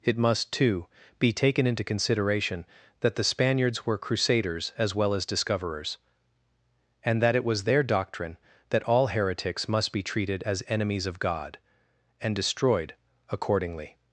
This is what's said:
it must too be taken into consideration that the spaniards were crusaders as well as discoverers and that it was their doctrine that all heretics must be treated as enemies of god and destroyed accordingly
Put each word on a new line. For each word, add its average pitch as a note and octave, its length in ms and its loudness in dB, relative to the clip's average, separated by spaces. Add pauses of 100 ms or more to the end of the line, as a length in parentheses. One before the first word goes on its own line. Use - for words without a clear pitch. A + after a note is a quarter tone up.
it A2+ 140 2
must A#2 340 2
too G2+ 360 2 (320)
be B2 120 4
taken C3+ 360 2
into A#2 160 0
consideration G#2 800 0 (360)
that A#2 140 2
the A2 80 -2
spaniards B2+ 640 0
were A2 120 0
crusaders G2+ 800 0
as G#2 180 0
well G2+ 180 2
as G2 120 -2
discoverers F2+ 720 -4 (1040)
and A2+ 180 2
that A#2 140 4
it B2 80 2
was A2 220 0
their C#3 180 4
doctrine F#2+ 560 -2 (300)
that A2+ 140 0
all B2 260 4
heretics G2 580 -2
must A2 240 0
be G2+ 100 -2
treated G2 440 -4
as G2 240 -2
enemies G#2 360 -2
of F2+ 140 -6
god D#2 400 -4 (640)
and A2 120 -2
destroyed G2 600 0 (340)
accordingly F2 680 -2 (160)